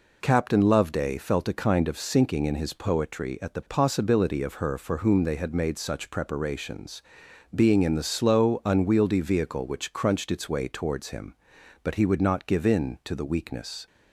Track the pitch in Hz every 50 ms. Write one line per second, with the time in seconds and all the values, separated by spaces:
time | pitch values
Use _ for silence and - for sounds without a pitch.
0 | _ _ _ _ - - 131 123 120 - 113 104 101 104 110 110 98 80 78 78
1 | 71 69 67 67 - - 107 87 - - 95 - - 117 92 87 85 80 - -
2 | - - - 135 131 - - 76 73 73 73 73 80 76 - _ - 104 87 80
3 | 76 - - - 76 65 65 - 92 95 _ 90 - _ - 143 139 131 - -
4 | 110 98 117 110 95 78 80 69 67 69 - - 87 76 67 71 - - 85 78
5 | 98 110 104 95 87 80 76 76 90 80 78 87 82 80 76 - - - 78 76
6 | - _ - - 76 - 76 73 76 73 71 - - - 58 50 - - - -
7 | _ _ - - - - - - _ _ - - 113 113 107 101 90 82 80 78
8 | 76 - - - 120 113 110 110 113 117 117 - _ 104 95 95 92 92 110 107
9 | 104 95 104 95 82 78 98 85 78 - - 71 64 65 69 - - - _ -
10 | - 107 101 95 - - 87 - - - 80 71 65 64 - - - 78 69 65
11 | - - - 57 52 50 - _ _ _ _ - - - - _ _ 92 - 107
12 | 107 92 98 80 95 98 95 92 - - 101 85 76 113 113 92 71 65 - -
13 | _ - 85 71 73 71 82 82 - - 65 60 57 - - - - _ _ _
14 | _ _